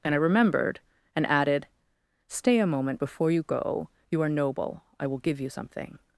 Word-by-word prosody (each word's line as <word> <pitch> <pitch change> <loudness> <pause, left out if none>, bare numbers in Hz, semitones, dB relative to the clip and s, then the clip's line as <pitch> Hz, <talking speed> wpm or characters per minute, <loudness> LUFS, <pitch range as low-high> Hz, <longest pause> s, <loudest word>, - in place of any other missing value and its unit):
And 150 -2 +2
I - - +5
remembered, 190 +8 +4 0.4
and 155 -1 +2
added: 145 -1 +3 0.6
"Stay 245 -3 +3
a 210 - +3
moment 135 -4 -1
before 160 +3 0
you 165 -1 +2
go; - - -3 0.2
you 165 -2 +1
are 155 - +1
noble, 145 -3 -2 0.2
I 140 - -2
will 135 0 -4
give 150 +1 -2
you 130 0 -5
something. 135 - -11
150 Hz, 185 wpm, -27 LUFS, 140-165 Hz, 0.6 s, I